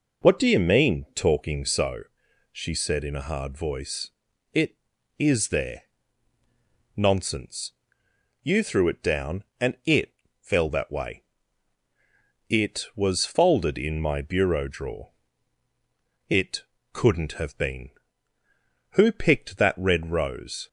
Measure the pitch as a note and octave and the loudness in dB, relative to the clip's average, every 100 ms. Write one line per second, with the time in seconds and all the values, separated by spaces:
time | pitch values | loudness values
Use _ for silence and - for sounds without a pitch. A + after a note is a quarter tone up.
0 | _ _ F3+ F#3+ B3+ G3 E2+ A2 D3+ D2 | _ _ 4 4 2 4 4 4 4 0
1 | C#2 - F2 D2 - C#2+ C#2 - C#2 A#1+ | -6 -2 0 0 -2 -6 -4 -4 -4 -6
2 | - _ _ _ _ - - E2 - D2+ | -14 _ _ _ _ -12 -8 -6 -4 -4
3 | C#2+ C#2+ C2 D2 C#2 C2+ D#2+ C2+ C#2 - | -4 -8 -6 -8 -8 -6 -6 -6 -8 -12
4 | - _ _ _ _ D#3+ D#3 _ _ _ | -12 _ _ _ _ -2 -2 _ _ _
5 | _ _ D3 B2 - D#2 B1+ A#1 _ _ | _ _ 2 2 0 -2 -4 -10 _ _
6 | _ _ _ _ _ _ _ _ _ - | _ _ _ _ _ _ _ _ _ 0
7 | G2+ G2 - C#2+ - - - _ _ _ | 2 2 -2 -8 -10 -12 -14 _ _ _
8 | _ _ _ _ C3 G3+ G#3 G2+ E2+ - | _ _ _ _ 0 0 2 2 2 2
9 | F2 D2 C#2 F#2 - _ B2 - - D3 | -2 -2 -4 -8 -10 _ -2 -2 2 2
10 | - _ _ _ - F#2 D#2 C#2+ - D2 | 0 _ _ _ -2 0 2 -2 -4 -8
11 | B1 A1+ _ _ _ _ _ _ _ _ | -8 -12 _ _ _ _ _ _ _ _
12 | _ _ _ _ _ A2 G#2 - - - | _ _ _ _ _ 0 0 -4 -12 -2
13 | G2 F2+ - - F3+ C3+ D#2+ B1+ D2 D#2 | 0 0 -2 2 4 4 0 -2 -4 -2
14 | D#2 D2 C#2 F2+ F#2+ D#2 C#2 - C2+ G#1 | -2 -4 -2 0 2 0 -4 -8 -10 -10
15 | - _ _ _ _ _ _ _ _ _ | -16 _ _ _ _ _ _ _ _ _
16 | _ _ _ G2+ F#2 - _ _ _ - | _ _ _ -2 0 -10 _ _ _ 2
17 | A#2+ E2+ D#2 - D#2 - C#2+ C2 B1+ _ | 2 2 -4 -6 -8 -4 -6 -6 -14 _
18 | _ _ _ _ _ _ _ _ _ - | _ _ _ _ _ _ _ _ _ 2
19 | A3 - - D3 - - G2+ - F#2 E2+ | 2 2 2 2 0 0 0 2 2 2
20 | E2 E2 C#2+ B1 - - - | 0 -2 -2 -6 -12 -14 -14